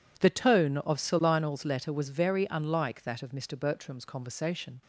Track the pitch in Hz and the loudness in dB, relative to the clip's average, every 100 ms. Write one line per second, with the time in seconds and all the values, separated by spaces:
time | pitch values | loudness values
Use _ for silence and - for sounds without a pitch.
0 | _ - 185 - 254 220 147 139 - 147 | _ 2 2 4 6 6 6 0 0 -2
1 | - 175 165 160 151 143 151 127 - 147 | 2 2 4 4 0 -4 -2 -2 -2 -4
2 | 139 139 180 190 196 165 151 165 139 - | -4 0 0 0 -2 -2 0 0 -2 -4
3 | - 117 131 131 - 135 147 156 - 127 | -8 -8 -8 -10 -8 -4 -4 -4 -8 -14
4 | - 135 123 - 156 175 - 123 | -12 -10 -10 -4 -4 -4 -10 -16